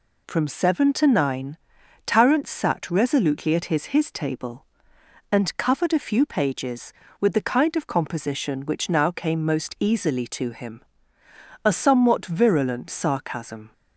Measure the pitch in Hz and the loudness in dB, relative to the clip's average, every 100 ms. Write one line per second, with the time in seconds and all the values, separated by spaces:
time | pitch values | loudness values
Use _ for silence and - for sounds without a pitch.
0 | _ _ - 165 151 - 180 185 277 - | _ _ -4 -2 -2 0 0 2 0 4
1 | 294 214 143 131 135 156 _ _ _ _ | 4 4 2 -2 -8 -12 _ _ _ _
2 | - 220 247 302 - - 170 - - 175 | 0 4 4 2 -2 -4 -2 -2 -2 0
3 | 156 190 165 151 160 170 - 156 - 294 | 2 2 2 0 0 -2 0 -4 0 -2
4 | - - 139 127 123 120 _ _ _ _ | -2 -6 -6 -6 -8 -12 _ _ _ _
5 | _ - _ 202 190 - - 269 339 302 | _ -20 _ 0 0 -2 0 0 2 0
6 | - 214 294 - 139 131 127 120 - _ | 0 0 0 0 -2 -2 -8 -8 -14 _
7 | - _ 202 202 - 240 320 320 - 170 | -20 _ 0 0 0 2 2 0 -2 -2
8 | 156 160 - 139 - 135 139 156 - 165 | -2 -4 -4 -4 -4 -4 -4 -4 0 2
9 | 156 175 165 160 156 156 - - 208 220 | 2 -2 -2 0 0 0 -2 -2 0 0
10 | 160 127 120 - 123 113 120 110 _ _ | 0 -2 -6 -6 -6 -6 -14 -14 _ _
11 | _ _ _ - - - 180 180 285 254 | _ _ _ -20 -20 -2 -2 2 4 6
12 | 240 226 - 170 233 160 131 123 165 - | 6 2 -2 2 4 4 0 -4 -8 -4
13 | 165 135 - 123 113 110 107 _ _ | -2 -2 -4 -10 -10 -14 -16 _ _